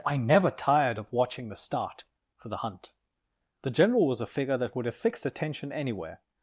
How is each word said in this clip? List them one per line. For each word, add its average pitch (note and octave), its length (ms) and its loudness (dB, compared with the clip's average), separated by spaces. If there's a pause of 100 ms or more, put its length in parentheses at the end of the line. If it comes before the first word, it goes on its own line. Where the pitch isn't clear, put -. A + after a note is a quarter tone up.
I C#3+ 120 0
never C#3+ 340 4
tired C#3 460 2
of G#2+ 160 -8
watching A#2+ 360 -2
the G2 60 -10
start - 480 -4 (320)
for - 140 -14
the G#2 80 -4
hunt. G2+ 380 -8 (720)
The C3+ 80 -2
general G3 360 4
was A#2+ 140 -2
a A2 60 -2
figure C3+ 300 -2
that B2 180 -2
would B2 100 -2
have A#2+ 100 -2
fixed - 300 -4
attention D3 480 -6
anywhere. A2 480 -6 (220)